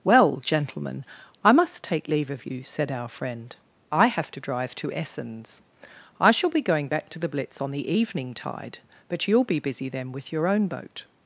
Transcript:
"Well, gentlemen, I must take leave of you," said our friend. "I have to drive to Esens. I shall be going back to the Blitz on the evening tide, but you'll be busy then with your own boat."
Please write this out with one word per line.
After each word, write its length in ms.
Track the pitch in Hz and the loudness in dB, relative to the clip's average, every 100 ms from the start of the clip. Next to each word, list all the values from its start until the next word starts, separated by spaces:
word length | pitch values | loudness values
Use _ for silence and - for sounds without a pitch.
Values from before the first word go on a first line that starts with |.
"Well, 340 | 175 254 170 143 | 8 8 6 2
gentlemen, 680 | - 156 143 - 143 131 - - - _ | 0 0 0 -4 -6 -8 -12 -20 -20 _
I 80 | 202 | 6
must 320 | 269 359 - | 6 4 -4
take 240 | - 160 - | -4 -4 0
leave 220 | 151 139 | -2 -2
of 160 | 139 | -6
you," 180 | - 127 | -8 -10
said 280 | 127 - 139 | -8 -4 -4
our 160 | 127 120 | -4 -8
friend. 480 | - 131 117 117 - _ _ _ | -8 -8 -8 -12 -18 _ _ _
"I 160 | 156 233 | 4 4
have 240 | 202 151 | 4 -6
to 80 | - | -8
drive 340 | 139 123 127 | -6 -4 -4
to 140 | - 147 | -4 -6
Esens. 720 | - 156 - 120 113 110 - _ _ - - - _ | -4 -6 -8 -10 -12 -14 -20 _ _ -20 -20 -20 _
I 120 | 196 | 4
shall 180 | 233 349 | 6 2
be 120 | 311 | 0
going 260 | - 156 143 | 2 0 0
back 220 | 151 - | -4 -4
to 100 | 165 | -6
the 100 | 160 | -4
Blitz 320 | 143 123 - | -4 -6 -6
on 100 | 135 | -6
the 160 | 143 - | -4 0
evening 460 | 190 226 160 127 | 0 0 -2 -6
tide, 460 | 120 - - - - _ - _ | -8 -8 -8 -12 -14 _ -20 _
but 180 | 170 - | -4 4
you'll 160 | 226 | 4
be 160 | 254 156 | 4 0
busy 300 | 143 127 131 | -2 -4 -6
then 220 | 131 127 | -6 -8
with 200 | 131 - | -10 -6
your 160 | 160 175 | -2 2
own 200 | 208 196 | 2 0
boat." 380 | 127 - - - _ | -2 -10 -16 -18 _